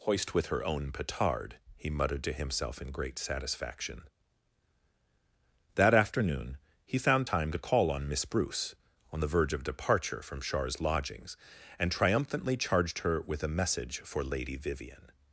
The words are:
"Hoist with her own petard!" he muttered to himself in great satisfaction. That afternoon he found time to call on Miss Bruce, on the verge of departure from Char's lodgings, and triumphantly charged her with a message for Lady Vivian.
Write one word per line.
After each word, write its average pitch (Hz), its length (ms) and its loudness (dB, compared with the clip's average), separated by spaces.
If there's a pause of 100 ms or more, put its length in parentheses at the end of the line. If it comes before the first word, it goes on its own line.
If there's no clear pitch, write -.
"Hoist 101 280 0
with - 140 2
her 64 180 -2
own 71 260 -2
petard!" - 680 -2 (160)
he - 160 -4
muttered 71 320 0
to 71 100 -2
himself 69 480 -4
in 65 80 -8
great 67 300 -6
satisfaction. 64 840 -6 (1700)
That 101 180 8
afternoon 73 640 2 (280)
he - 120 -4
found 131 300 2
time 80 260 0
to - 80 -4
call 101 320 4
on 69 160 -2
Miss 71 180 -2
Bruce, - 520 -2 (340)
on 78 80 -4
the 76 80 2
verge 78 260 4
of 65 120 -4
departure - 580 0
from 71 180 -8
Char's 65 380 -2
lodgings, 78 560 -2 (440)
and 87 120 0
triumphantly 123 640 2
charged 90 440 2
her 80 220 0
with 76 220 -4
a 78 120 -2
message - 440 -2
for - 240 -4
Lady 67 320 -4
Vivian. 65 560 -8 (220)